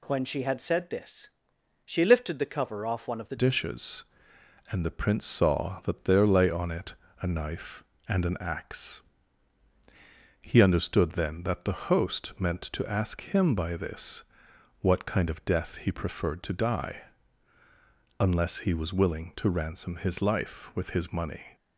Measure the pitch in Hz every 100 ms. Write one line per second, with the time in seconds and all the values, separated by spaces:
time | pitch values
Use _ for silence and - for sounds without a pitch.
0 | - 139 131 143 131 127 - 170 175 -
1 | - - - _ _ _ _ _ - -
2 | 180 240 - 143 139 151 127 104 110 117
3 | - 113 107 120 123 - - - - -
4 | - _ _ - - _ - 98 80 -
5 | - 110 - - 80 71 85 98 - -
6 | - 95 104 92 90 85 87 82 - -
7 | _ _ 92 80 76 82 - - _ _
8 | - 95 85 90 87 78 - - - -
9 | _ _ _ _ _ _ _ _ _ -
10 | - - - _ - 120 98 87 - 107
11 | 85 85 78 80 90 90 - - - 185
12 | 90 - - - 90 85 - - - 104
13 | 107 - - 196 180 101 85 85 - -
14 | - - - _ - - _ _ 95 90
15 | - 104 82 78 - 85 - - - -
16 | - - 82 85 - 90 113 101 - -
17 | - _ _ _ _ _ _ _ _ _
18 | _ _ 95 87 85 - - 82 80 92
19 | 95 80 87 - 104 87 80 80 - 85
20 | 95 85 101 104 - - - - - 90
21 | 82 85 80 - - _ _